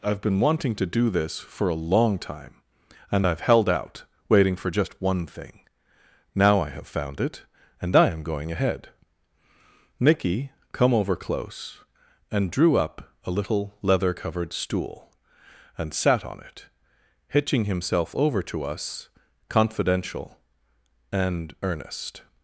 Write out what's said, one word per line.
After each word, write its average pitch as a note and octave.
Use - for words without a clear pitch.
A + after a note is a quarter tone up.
I've G#2
been G2
wanting C#3+
to G2
do A2+
this D#2+
for -
a D#2+
long G2+
time, -
and G2
I've E2+
held A#2
out, -
waiting F#2+
for F#2
just F#2
one F#2
thing. -
Now G2+
I D2
have C#2
found C#2+
it, -
and F2+
I D#3
am D#2+
going D#2
ahead." E2+
Nicky B2+
come B2+
over G2
close -
and G2+
drew C#3+
up -
a F#2
little G2+
leather F#2
covered F2
stool -
and D#2+
sat B2
on G1+
it, -
hitching C#3+
himself F2+
over C3
to D#2
us -
confidential F#2
and F2+
earnest. -